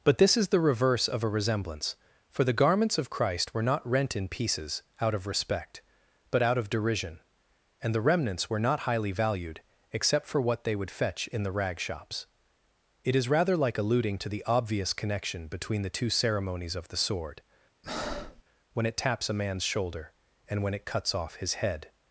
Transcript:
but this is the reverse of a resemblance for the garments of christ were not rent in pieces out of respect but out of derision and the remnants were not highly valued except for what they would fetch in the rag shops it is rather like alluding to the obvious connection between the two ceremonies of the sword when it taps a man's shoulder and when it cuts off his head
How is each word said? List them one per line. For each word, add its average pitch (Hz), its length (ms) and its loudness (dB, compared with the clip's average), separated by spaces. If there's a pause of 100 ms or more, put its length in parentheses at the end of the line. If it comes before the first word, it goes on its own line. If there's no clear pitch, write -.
but 143 140 6
this 190 180 6
is 214 120 2
the 185 120 4
reverse 131 480 4
of 113 160 -2
a 113 60 2
resemblance 101 640 -2 (320)
for - 160 0
the 120 140 2
garments 196 400 4
of 131 140 -4
christ 95 420 0
were 113 80 0
not 127 260 0
rent 131 280 2
in 98 140 -2
pieces - 520 -4 (180)
out 113 140 2
of 98 140 -4
respect - 560 -4 (460)
but 120 120 4
out 120 140 4
of 110 140 0
derision 104 500 -2 (640)
and 113 120 0
the 110 60 2
remnants 123 500 2
were 107 100 0
not 131 280 0
highly 110 240 0
valued 92 480 -2 (320)
except - 340 0
for - 140 0
what 120 240 0
they 110 100 0
would 98 180 -4
fetch - 360 -4
in 107 160 -2
the 95 80 -2
rag 92 280 -2
shops - 480 -8 (760)
it 127 100 0
is 127 140 2
rather 175 300 2
like 127 200 0
alluding 107 420 2
to 104 100 -6
the 101 140 -4
obvious 110 500 0
connection 95 540 -4
between 101 340 -4
the 95 100 -4
two - 160 -2
ceremonies 95 680 -2
of 87 120 -8
the - 80 -12
sword 82 460 -4 (1300)
when 113 120 0
it 113 140 -2
taps 120 320 -2
a 104 80 -2
man's 95 240 -2
shoulder 85 500 -4 (340)
and 104 160 -2
when 98 120 0
it 104 100 -10
cuts - 300 -4
off 85 220 -4
his - 180 -4
head 85 360 -4 (200)